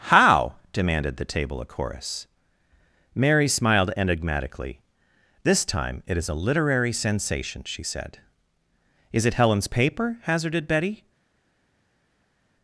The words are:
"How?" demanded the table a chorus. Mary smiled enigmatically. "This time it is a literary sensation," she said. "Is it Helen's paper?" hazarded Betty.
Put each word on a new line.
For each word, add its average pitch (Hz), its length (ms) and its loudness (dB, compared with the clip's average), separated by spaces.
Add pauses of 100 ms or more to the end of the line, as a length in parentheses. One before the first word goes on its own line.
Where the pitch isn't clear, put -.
"How?" 143 500 6 (180)
demanded 80 440 0
the - 140 -8
table 69 300 -4
a 60 40 -10
chorus. - 600 -10 (880)
Mary 147 340 4
smiled 110 480 2
enigmatically. 78 840 -2 (600)
"This 190 220 2
time 64 420 -6
it 92 100 -2
is 85 120 -4
a 78 120 -4
literary 127 520 0
sensation," - 720 -4
she - 180 -12
said. - 360 -10 (920)
"Is 113 140 0
it 117 100 2
Helen's 110 340 2
paper?" 226 540 -2
hazarded 165 480 -4
Betty. 170 380 -2 (1600)